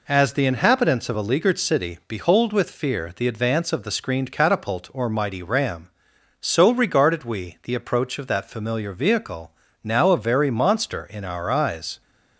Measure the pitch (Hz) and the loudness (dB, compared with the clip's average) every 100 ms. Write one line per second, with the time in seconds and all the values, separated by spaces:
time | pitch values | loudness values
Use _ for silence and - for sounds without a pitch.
0 | - 143 139 - 135 123 196 262 180 123 | 0 2 2 2 0 2 2 4 2 2
1 | - 107 101 131 - - - 151 90 85 | -2 -4 0 0 0 -2 -2 -2 -2 -8
2 | _ 110 - 202 233 208 170 - 143 104 | _ -2 2 2 4 0 -2 -4 -4 -2
3 | 82 - 123 107 123 147 - 135 107 - | -6 -4 -4 0 0 0 0 -6 -4 -6
4 | - 131 131 - 160 202 - 90 - 135 | -2 -2 -2 0 2 2 -2 -6 -6 -4
5 | 123 110 104 95 87 127 127 82 82 _ | -2 0 -2 -4 -2 -2 0 -6 -12 _
6 | _ _ _ _ - - 185 247 226 139 | _ _ _ _ -2 4 4 4 2 4
7 | 147 160 120 104 90 - - 120 - 120 | 4 2 -4 -6 -6 -12 -6 -6 0 -2
8 | 123 - 131 101 - 117 110 113 104 92 | 0 -6 -2 -4 -2 -8 -4 -4 -6 -2
9 | 156 226 - 85 80 _ _ _ 107 117 | 0 0 -2 -12 -12 _ _ _ -2 2
10 | 170 160 107 127 147 113 151 220 - 85 | 4 2 2 2 2 2 2 0 -2 -8
11 | - 104 95 87 90 135 139 82 - - | -8 -10 -6 -6 -2 0 -2 -4 -10 -14
12 | _ _ _ | _ _ _